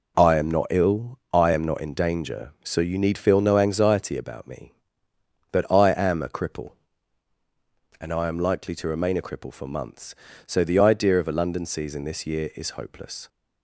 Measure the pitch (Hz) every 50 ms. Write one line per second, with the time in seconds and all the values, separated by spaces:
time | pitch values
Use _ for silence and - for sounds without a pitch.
0 | _ _ _ - 87 82 80 78 76 80 80 80 - - - 92 87 95 101 107
1 | 117 120 127 _ _ _ - 87 82 85 82 78 80 80 78 - 73 78 73 -
2 | 87 85 85 85 76 65 58 53 58 65 _ _ _ - - 85 85 87 90 95
3 | 98 101 104 - - 104 98 98 104 104 101 101 101 101 95 104 107 107 107 98
4 | - - - 65 62 64 58 57 - 64 64 58 62 58 _ _ _ _ _ _
5 | _ _ _ _ _ _ _ _ _ _ - 92 87 - 92 98 101 95 87 -
6 | 98 95 87 82 69 65 - - 87 80 _ - - - _ _ _ _ _ _
7 | _ _ _ _ _ _ _ _ _ _ _ _ _ _ _ _ _ _ _ _
8 | 80 80 82 82 85 85 82 85 87 92 92 - - - 85 - - 82 78 80
9 | 87 90 95 87 - - 78 - - 65 - - - 67 71 73 64 55 _ -
10 | - - - _ - - - - _ - - 92 87 80 87 95 98 107 113 -
11 | 104 98 92 90 82 80 76 80 87 90 85 87 87 - - 80 76 73 71 73
12 | 71 76 78 - - 78 78 78 78 76 - - 78 - - - 57 - - -
13 | - - - - - - _ _ _ _ _ _